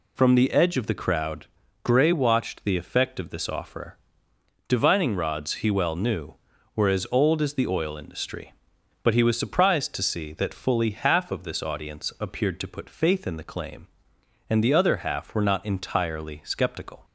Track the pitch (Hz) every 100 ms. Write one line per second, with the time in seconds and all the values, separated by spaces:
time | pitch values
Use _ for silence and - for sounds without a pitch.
0 | _ - 127 123 127 135 175 135 110 98
1 | - 82 78 78 - _ _ _ - 123
2 | 156 170 123 113 - - - 90 - 127
3 | 127 - 85 82 - 78 76 80 78 -
4 | _ _ _ _ _ _ _ 120 143 196
5 | 156 95 80 76 73 - 110 98 87 80
6 | 113 92 73 - _ _ _ - 101 95
7 | 92 123 151 160 147 139 98 90 78 76
8 | 78 - - 90 - _ _ _ _ _
9 | - 113 117 117 110 - 190 170 - -
10 | - 87 76 80 95 - - 120 113 98
11 | 139 170 175 87 85 78 78 76 76 76
12 | - - 101 - 101 85 92 - - -
13 | 165 185 - 80 78 90 76 - - _
14 | _ _ _ _ _ 110 117 151 185 98
15 | 82 73 - 110 104 98 104 95 - 95
16 | 87 80 78 76 - - 127 - 78 -
17 | _